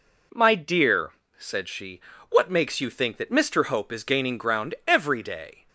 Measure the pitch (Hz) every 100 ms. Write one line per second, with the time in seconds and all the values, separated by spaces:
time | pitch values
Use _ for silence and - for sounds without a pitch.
0 | _ _ _ 233 226 214 143 175 131 95
1 | 78 _ _ _ - 104 90 - 95 90
2 | - - - 233 - 180 135 - 127 -
3 | 123 104 120 254 - 170 139 117 - 113
4 | - 135 131 120 113 110 117 - - 269
5 | 147 123 104 82 78 - _